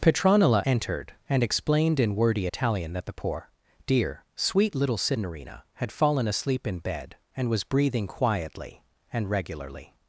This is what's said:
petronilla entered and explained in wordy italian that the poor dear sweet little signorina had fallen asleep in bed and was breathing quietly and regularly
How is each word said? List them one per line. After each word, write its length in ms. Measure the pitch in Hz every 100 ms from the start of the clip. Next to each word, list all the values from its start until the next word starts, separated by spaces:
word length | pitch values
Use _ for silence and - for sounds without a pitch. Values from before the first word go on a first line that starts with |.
petronilla 600 | 170 143 190 208 165 107
entered 480 | 113 123 - 80 - - _
and 140 | 139
explained 560 | 120 - - 151 160 147
in 160 | 110
wordy 320 | 101 117 107
italian 480 | 90 - 123 101 82
that 140 | 90 -
the 80 |
poor 360 | - 95 73 - _ _ _ -
dear 380 | 131 80 67 _ -
sweet 380 | - 190 214
little 240 | 139 135 107
signorina 680 | - 123 95 82 65 - _ -
had 140 | 117
fallen 380 | - 151 143 113
asleep 380 | - 139 131 113
in 140 | 90
bed 360 | 95 78 65 - _
and 140 | - 123
was 160 | 110
breathing 420 | - 135 143 117
quietly 800 | 101 - 120 101 80 - 71 - _ _ _
and 180 | 120 98
regularly 640 | 101 87 78 69 69 - _